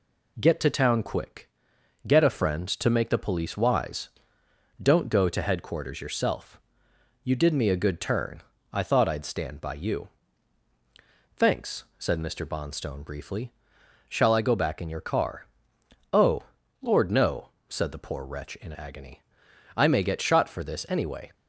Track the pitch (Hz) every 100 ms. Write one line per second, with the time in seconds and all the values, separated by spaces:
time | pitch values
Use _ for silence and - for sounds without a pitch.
0 | _ _ _ - 151 160 151 - 131 117
1 | - 90 - - - _ _ _ _ _
2 | 101 151 147 - 85 76 90 - 120 117
3 | 113 117 - 90 85 - 120 98 - -
4 | - _ _ _ _ _ _ _ 98 170
5 | - 104 92 95 90 92 - 80 69 71
6 | 76 - 123 - - - _ _ _ _
7 | _ _ 127 127 170 151 107 92 101 85
8 | - 110 58 - _ _ _ 101 98 135
9 | 98 76 73 - 73 71 71 71 95 92
10 | - _ _ _ _ _ _ _ _ _
11 | _ _ _ _ 226 62 - - - _
12 | - 82 80 - 78 78 73 78 76 71
13 | 76 73 - 98 127 _ _ _ _ _
14 | _ - 117 113 113 110 80 - 85 80
15 | - 131 67 - - _ _ _ _ _
16 | _ 202 151 78 - _ _ _ 254 196
17 | 92 117 101 65 - _ _ - 76 71
18 | - 71 67 69 67 - 82 76 73 69
19 | 65 - _ _ _ _ _ - 151 123
20 | 92 90 - 165 - - 76 78 - 185
21 | - 67 - _